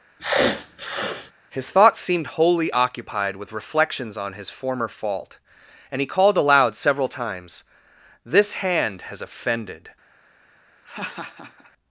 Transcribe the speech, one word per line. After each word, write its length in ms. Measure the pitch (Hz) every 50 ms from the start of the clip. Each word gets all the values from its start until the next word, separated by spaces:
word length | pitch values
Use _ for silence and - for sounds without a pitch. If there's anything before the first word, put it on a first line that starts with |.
| _ _ _ _ - - - - - - - - - - _ - - - - - - - - - - - _ _ _ _
His 180 | - 135 127 -
thoughts 300 | - 190 208 220 - -
seemed 400 | - - 180 170 151 - - -
wholly 320 | 160 175 175 170 160 165
occupied 640 | - 123 127 123 - 120 107 - - 104 101 98 98
with 180 | 98 101 -
reflections 640 | 110 107 - - - 151 156 156 - - 127 110 101
on 180 | 107 101 98 95
his 140 | 101 98 -
former 380 | - - - 131 127 123 117
fault; 520 | 107 - - - 104 98 92 - _ - _ _ _ _ _ - - - - - _
and 100 | 139 135
he 60 | 139
called 300 | 131 - 190 190 202 196
aloud 400 | 185 147 143 139 139 131 117 110
several 320 | - - 147 139 143 135 127
times, 560 | - 135 120 110 95 92 90 - - - _ _ _ _ _ _ _ _ _ - - _ _
"This 280 | 117 131 190 208 -
hand 480 | - - - 185 180 165 131 110 98 87
has 200 | - - 107 92
offended." 680 | 95 - - - - 123 117 117 110 92 85 80 82 - - _ _ _ _ _ _ _ _ _ _ _ _ _ _ _ _ _ _ - - 220 190 - - - 160 - - - 165 - _ _ - - _ _ _ _